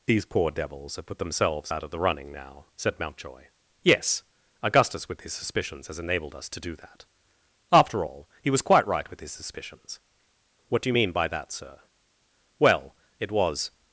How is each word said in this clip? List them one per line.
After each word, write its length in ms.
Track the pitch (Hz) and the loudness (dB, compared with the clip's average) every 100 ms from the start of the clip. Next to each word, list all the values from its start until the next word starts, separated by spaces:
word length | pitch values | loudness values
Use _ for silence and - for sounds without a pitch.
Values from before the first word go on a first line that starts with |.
"These 200 | - 110 | 2 0
poor 260 | - 107 82 | 2 0 0
devils 440 | 76 73 69 71 | -2 -6 -8 -12
have 100 | - | -12
put 140 | - - | -12 -8
themselves 540 | 87 - 87 76 - | -6 0 0 0 -6
out 120 | 80 | -8
of 80 | 76 | -6
the 80 | 82 | -2
running 320 | 92 73 71 | 0 0 -8
now," 360 | 71 67 69 - - | -14 -16 -20 -20 -4
said 220 | 107 - | -4 -4
Mountjoy. 480 | 80 - 71 64 - _ _ _ | -10 -10 -16 -16 -20 _ _ _
"Yes; 400 | 180 139 - - _ _ _ _ | 2 2 0 -6 _ _ _ _
Augustus 460 | 107 139 120 - - | 4 4 4 -2 -10
with 140 | 87 | -12
his 100 | 85 | -10
suspicions 560 | - - - - 71 69 | -12 -6 -4 -6 -12 -12
has 100 | 80 | -10
enabled 380 | 85 90 76 69 | -2 -2 -4 -14
us 120 | - | -14
to 100 | - | -10
do 160 | 90 78 | -10 -10
that. 280 | - - - _ _ _ _ _ _ | -16 -20 -20 _ _ _ _ _ _
After 320 | 170 - 107 | 8 8 0
all, 260 | 78 69 - _ | -4 -8 -20 _
he 80 | 143 | 0
was 120 | 135 | 0
quite 240 | - 185 101 | 6 4 6
right 220 | 85 - | -2 -2
with 120 | - | -12
his 120 | 78 | -14
suspicions." 680 | - - - - - - - _ _ _ _ _ _ _ | -12 -14 -14 -16 -18 -18 -20 _ _ _ _ _ _ _
"What 140 | 117 | -2
do 80 | 131 | 2
you 40 | |
mean 200 | 120 101 | 2 2
by 160 | 87 82 | 0 -2
that, 240 | 80 - | -4 -8
sir?" 300 | - 67 69 _ _ _ _ _ _ _ _ | -14 -14 -20 _ _ _ _ _ _ _ _
"Well, 380 | 143 82 67 _ _ _ | 4 6 -2 _ _ _
it 100 | 104 | -2
was 400 | 104 87 73 - _ _ | 2 2 0 -8 _ _